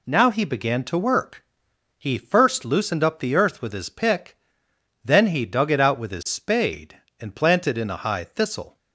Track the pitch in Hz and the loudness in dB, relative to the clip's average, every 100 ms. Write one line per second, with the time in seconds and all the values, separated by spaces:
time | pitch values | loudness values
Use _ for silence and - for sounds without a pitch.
0 | - 156 247 208 175 117 113 120 127 170 | 0 2 4 2 -4 -2 0 -2 -2 -2
1 | 226 254 - - _ _ _ _ _ _ | 0 -2 -2 -20 _ _ _ _ _ _
2 | 139 117 _ 208 254 - 113 156 - 160 | -4 -4 _ 4 4 2 0 0 0 0
3 | 156 156 127 147 202 - 113 101 87 - | 0 0 0 2 0 -2 -8 -8 -10 -2
4 | 226 - - _ _ _ _ _ _ _ | 0 0 -4 _ _ _ _ _ _ _
5 | - 160 214 160 107 117 151 143 139 131 | 2 4 4 0 -2 -2 0 2 2 2
6 | 110 92 - - - 233 160 76 78 - | -6 -8 -8 -10 -2 -2 -2 -6 -16 -20
7 | _ _ 110 - 156 180 170 113 107 90 | _ _ -14 0 2 2 0 -4 -4 -6
8 | 113 98 85 - 220 - - _ _ | -4 -4 -6 -4 -4 -4 -12 _ _